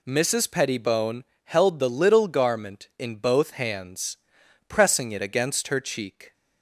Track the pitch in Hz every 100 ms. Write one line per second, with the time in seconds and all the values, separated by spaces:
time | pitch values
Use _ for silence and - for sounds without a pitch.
0 | - 139 170 233 - 175 139 127 113 113
1 | 110 120 - _ - 165 190 156 127 123
2 | 185 220 208 143 123 113 101 101 - -
3 | 120 104 123 131 160 - 120 98 90 92
4 | - - _ _ _ _ _ - 190 -
5 | 120 101 98 120 127 - - 139 - -
6 | 98 _ - _ _ _